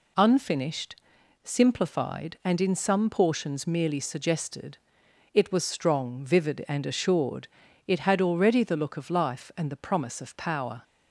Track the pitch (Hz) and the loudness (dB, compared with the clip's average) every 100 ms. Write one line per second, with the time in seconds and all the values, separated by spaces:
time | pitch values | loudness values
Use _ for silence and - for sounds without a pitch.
0 | _ - 214 262 - 143 131 - - - | _ 4 6 6 2 -2 -2 -6 -10 -16
1 | _ _ _ _ - - 247 240 165 - | _ _ _ _ -8 4 4 4 -2 -2
2 | 123 - 165 - 185 175 190 180 - 202 | -4 -6 -10 -6 -2 2 2 0 0 2
3 | 214 - 175 156 151 143 - 170 165 143 | 0 2 2 2 -4 -6 -2 0 0 -2
4 | - 151 165 160 - - 143 - _ _ | -6 -4 -2 -2 -4 -12 -14 -18 _ _
5 | _ _ _ - 190 185 - - 170 143 | _ _ _ 0 2 -2 -2 0 2 2
6 | 123 123 135 175 156 - - 143 139 139 | -2 -8 2 2 2 -6 -4 -4 -4 -2
7 | - 180 127 131 - _ - _ - 180 | 0 2 0 -4 -14 _ -20 _ -4 0
8 | 190 190 185 170 202 247 226 160 151 - | 2 2 2 4 4 4 2 0 -2 -6
9 | 127 175 151 123 - - 151 139 - 185 | -2 0 0 -4 -10 -6 -6 -6 -2 -2
10 | 117 - 123 - - 151 123 117 _ _ | -2 -8 -14 -8 -4 -4 -4 -10 _ _
11 | _ | _